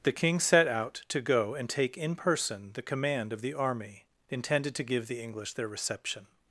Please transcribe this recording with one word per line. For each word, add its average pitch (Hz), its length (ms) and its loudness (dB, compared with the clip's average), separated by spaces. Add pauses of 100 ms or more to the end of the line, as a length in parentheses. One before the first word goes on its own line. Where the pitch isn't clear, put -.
The 139 80 4
king 170 280 2
set 165 280 8
out 113 420 -2
to 143 120 0
go 117 320 4
and 131 160 -4
take 131 260 0
in 165 200 -2
person 107 580 0
the 131 80 -8
command 135 500 -2
of 110 100 -6
the 131 120 -4
army 117 520 -4 (240)
intended 139 460 0
to - 80 -4
give 120 240 0
the 120 140 -8
English 107 320 -8
their 117 140 -4
reception. 104 600 -6 (240)